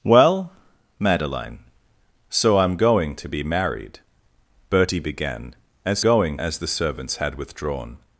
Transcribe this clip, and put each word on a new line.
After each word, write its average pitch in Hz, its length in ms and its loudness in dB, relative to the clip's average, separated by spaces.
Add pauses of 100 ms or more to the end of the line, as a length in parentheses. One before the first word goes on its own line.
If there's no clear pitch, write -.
'Well, 165 480 6 (460)
Madeline; 69 640 -2 (680)
so 107 280 2
I'm 92 180 4
going 87 420 2
to - 120 -12
be 71 140 -4
married,' 76 560 -4 (720)
Bertie 92 280 2
began, 69 540 -8 (320)
as 101 160 -2
going 101 400 2
as 85 220 -4
the 82 100 -8
servants 67 480 -6
had 71 200 -6
withdrawn. 69 640 -8 (200)